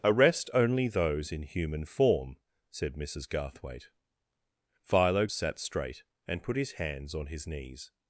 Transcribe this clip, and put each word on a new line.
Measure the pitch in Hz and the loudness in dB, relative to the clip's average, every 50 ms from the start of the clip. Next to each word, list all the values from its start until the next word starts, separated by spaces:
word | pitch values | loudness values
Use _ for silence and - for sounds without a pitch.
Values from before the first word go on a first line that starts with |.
| - | 4
"Arrest | 107 107 117 131 165 170 - - - | 4 6 8 8 6 6 2 -8 0
only | - 131 120 117 127 131 131 120 | 2 4 4 4 4 2 0 2
those | 101 95 85 80 73 76 78 - | 2 2 2 2 2 0 -2 -4
in | 82 78 | -6 -8
human | 76 73 - 90 82 78 78 76 78 | -8 -4 -4 -2 -2 -2 -2 -4 -6
form," | - - - 135 123 104 71 65 65 67 _ _ _ _ _ _ _ | -8 2 4 4 4 4 2 0 -10 -14 _ _ _ _ _ _ _
said | - - 85 73 69 | -8 -6 -6 -6 -4
Missus | 71 73 71 - - 69 | -6 -8 -8 -8 -12 -10
Garthwaite. | _ - 76 71 69 - - - 69 62 62 - _ _ _ _ _ _ _ _ _ _ _ _ _ _ _ _ _ _ _ | _ -6 -6 -6 -6 -10 -12 -14 -12 -12 -14 -16 _ _ _ _ _ _ _ _ _ _ _ _ _ _ _ _ _ _ _
Philo | _ - - 92 90 90 92 98 107 104 | _ 2 4 6 6 6 4 2 0 0
Sat | - - 87 76 - - | -2 -4 -4 -4 -4 -6
straight | - - - 87 69 64 64 - _ _ _ _ _ | -12 -6 -4 -4 -4 -4 -10 -14 _ _ _ _ _
and | - 85 87 - | -6 -6 -6 -4
put | - 80 | -4 -4
his | 135 139 - - | -4 -4 -6 -6
hands | - 87 78 73 67 71 73 78 | -6 -6 -6 -6 -8 -10 -8 -8
on | 78 73 | -8 -6
his | 71 80 76 - | -6 -8 -10 -8
knees. | 85 78 71 65 65 64 60 - - _ _ _ | -8 -8 -8 -8 -12 -14 -16 -18 -20 _ _ _